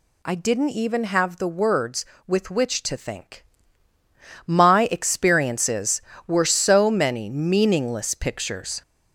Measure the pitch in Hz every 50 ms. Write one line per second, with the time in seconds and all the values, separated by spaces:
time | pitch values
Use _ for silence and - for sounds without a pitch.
0 | _ _ _ _ _ - 180 175 - 214 233 233 285 294 - 226 226 233 226 233
1 | 233 196 202 190 185 180 175 - 190 175 165 175 214 220 202 147 117 117 127 -
2 | - - - _ _ - 180 185 185 - 180 226 254 254 - - _ - 139 -
3 | - - 107 92 - _ - - _ _ _ _ _ _ _ _ _ _ _ _
4 | _ _ _ _ - - - - - - 165 175 175 180 185 208 233 - - -
5 | - - - - - 185 175 160 143 123 117 113 - 127 117 104 98 - - -
6 | - - - - _ - 170 170 165 - - - - 202 196 196 208 214 226 196
7 | 156 131 123 117 107 101 123 143 156 170 185 202 220 220 196 151 127 120 120 107
8 | - - - _ - 123 - - - - 110 92 - - - - _ _ _ _
9 | _ _